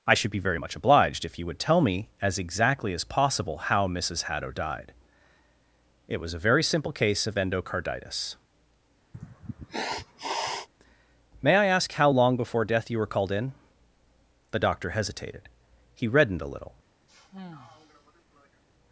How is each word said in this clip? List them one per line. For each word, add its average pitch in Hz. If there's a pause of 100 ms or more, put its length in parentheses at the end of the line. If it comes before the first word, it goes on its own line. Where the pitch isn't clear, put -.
"I 117
should 104
be 101
very 90
much -
obliged 92
if -
you 87
would 82
tell 165
me 101 (120)
as 101
exactly 107
as 85
possible 131
how 101
Missus 87
Haddo 67
died." 76 (1120)
"It 87
was 82
a 85
very 117
simple 147
case 104
of 107
endocarditis." 92 (3000)
"May 156
I 208
ask 185
how 147
long 127
before 117
death 113
you 117
were 107
called 98
in?" 117 (960)
The 107
doctor 95
hesitated. - (440)
He 117
reddened 107
a 71
little. - (2250)